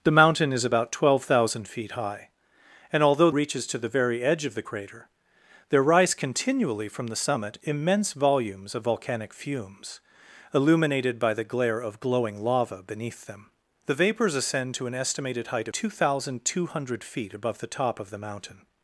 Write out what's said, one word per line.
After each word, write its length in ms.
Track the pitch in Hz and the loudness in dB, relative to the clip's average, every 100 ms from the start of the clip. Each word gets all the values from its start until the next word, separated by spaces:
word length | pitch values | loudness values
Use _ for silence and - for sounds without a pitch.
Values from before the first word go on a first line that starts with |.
The 80 | 165 | 6
mountain 400 | 156 160 156 151 | 8 6 6 0
is 140 | 127 | 0
about 260 | 120 117 120 | 2 0 0
twelve 320 | - 151 135 | 2 4 4
thousand 440 | - 131 113 117 101 | 4 4 4 -2 -8
feet 240 | - 107 | -10 -8
high, 380 | 123 104 101 - _ _ _ _ - _ | -8 -8 -8 -16 _ _ _ _ -20 _
and 120 | 156 | 4
although 260 | 147 139 170 | 4 6 4
reaches 380 | 143 147 135 - | 4 -2 -4 -6
to 120 | 127 | -6
the 100 | 113 | -2
very 320 | 135 123 120 | 0 0 0
edge 240 | 127 165 | 0 0
of 100 | 147 | -2
the 80 | 107 | -6
crater, 480 | - 107 101 117 - _ _ _ _ - _ | -8 -10 -10 -18 -20 _ _ _ _ -20 _
there 140 | 139 | 2
rise 320 | 135 170 180 | 6 6 4
continually 760 | - 139 117 - 269 175 107 104 | 0 -4 -2 -2 0 0 -2 -6
from 200 | - 120 | -8 -8
the 80 | 110 | -4
summit 420 | - 143 104 - | -2 -2 -4 -8
immense 500 | - 147 160 208 202 | -6 -2 0 2 0
volumes 600 | 139 139 139 110 95 98 | 2 2 4 0 -6 -10
of 100 | 123 | -4
volcanic 460 | 117 110 - 117 107 | -2 -2 -2 -6 -6
fumes, 680 | - 143 139 95 98 - - _ _ - - - | -12 -8 -8 -8 -14 -18 -18 _ _ -20 -20 -2
illuminated 640 | 143 143 165 156 139 127 117 | 2 4 4 4 2 0 0
by 160 | 117 | 0
the 100 | 107 | 0
glare 360 | 107 123 120 110 | -4 0 0 0
of 200 | 117 104 | -6 -4
glowing 400 | 131 123 113 104 | 0 0 0 -2
lava 400 | 110 127 117 95 | 0 0 0 -6
beneath 460 | 92 107 117 - - | -12 -8 -8 -10 -18
them. 240 | 101 104 _ _ _ | -18 -20 _ _ _
The 100 | - | -4
vapors 400 | 139 190 220 220 | 2 2 4 0
ascend 380 | 139 - 139 127 | 0 -2 -2 -4
to 120 | 127 127 | -6 -6
an 80 | |
estimated 540 | 127 131 - 131 120 113 | -4 -4 -4 -4 -6 -4
height 200 | 123 110 | -4 -4
two 180 | - 220 | -4 -6
thousand 540 | - 156 139 135 123 | 0 0 0 -4 -6
two 220 | - 180 175 | -4 -2 -4
hundred 360 | 160 131 117 | -4 -6 -6
feet 300 | - - 101 | -6 -8 -8
above 260 | 101 113 107 | -6 -6 -6
the 140 | 113 | -10
top 260 | - 127 110 | -4 -4 -4
of 120 | 98 | -10
the 80 | 101 | -10
mountain. 480 | 104 101 - 98 _ _ | -10 -12 -14 -20 _ _